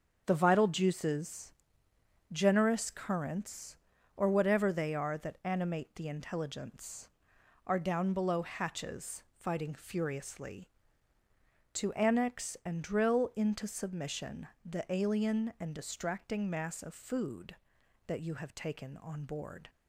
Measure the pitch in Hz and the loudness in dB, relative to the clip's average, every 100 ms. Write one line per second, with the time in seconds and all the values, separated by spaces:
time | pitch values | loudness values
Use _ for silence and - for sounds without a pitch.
0 | _ _ - 165 180 185 214 160 185 175 | _ _ 0 6 8 8 6 6 2 4
1 | 160 147 170 - - _ _ _ _ _ | 0 0 -4 -12 -16 _ _ _ _ _
2 | _ _ _ 160 196 202 220 226 - - | _ _ _ 4 6 8 6 2 -2 -8
3 | - 185 151 170 - - - - _ _ | -2 -2 0 -4 -6 -12 -16 -18 _ _
4 | _ - 196 196 196 208 202 170 156 151 | _ 0 4 6 6 6 4 2 0 0
5 | 147 156 160 - 185 185 175 165 - - | -2 -4 -6 -6 -2 0 0 -2 -6 -8
6 | 156 147 - 170 147 139 139 - - - | -6 -6 -4 -4 -4 -6 -10 -12 -14 -14
7 | - _ _ _ _ _ - 185 170 170 | -16 _ _ _ _ _ -2 0 2 2
8 | 190 190 185 170 170 - 170 - - - | 2 2 2 2 -2 -4 -4 -4 -8 -8
9 | - - _ _ - 170 156 143 - 175 | -10 -12 _ _ -4 -2 -4 -8 -6 -2
10 | 156 139 - - 135 180 180 _ _ _ | -2 -2 -8 -12 -12 -12 -16 _ _ _
11 | _ _ _ _ _ _ _ - 196 - | _ _ _ _ _ _ _ -4 -2 4
12 | 220 233 247 - - - 175 170 160 208 | 4 4 2 -2 -10 -8 -6 -6 0 2
13 | 226 240 254 - 214 208 214 - 190 180 | 4 4 2 2 0 0 -4 -6 -6 -4
14 | 143 - - - 165 _ 170 175 - 185 | -6 -6 -8 -10 -12 _ -8 -8 -2 0
15 | 208 214 214 220 226 - 165 151 - - | 2 2 2 0 -2 -4 -8 -8 -10 -4
16 | 170 190 - 208 196 165 160 - 165 - | -4 -4 -4 -4 -2 -2 -4 -6 -12 -14
17 | - 254 165 101 90 - _ _ _ _ | -4 -2 -2 -6 -14 -18 _ _ _ _
18 | - 165 160 143 160 - 160 151 131 139 | -6 -6 -4 -6 -8 -6 -8 -6 -12 -12
19 | 160 151 143 151 - 85 - _ | -10 -8 -6 -8 -8 -12 -18 _